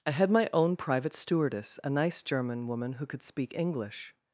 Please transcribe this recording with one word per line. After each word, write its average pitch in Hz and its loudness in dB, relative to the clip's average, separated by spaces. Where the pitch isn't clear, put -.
I - 2
had 180 4
my 220 4
own 170 4
private 135 0
stewardess, 127 0
a 143 -2
nice 151 0
German 120 -2
woman 120 -4
who 135 -8
could 139 -10
speak - -6
English. 143 -4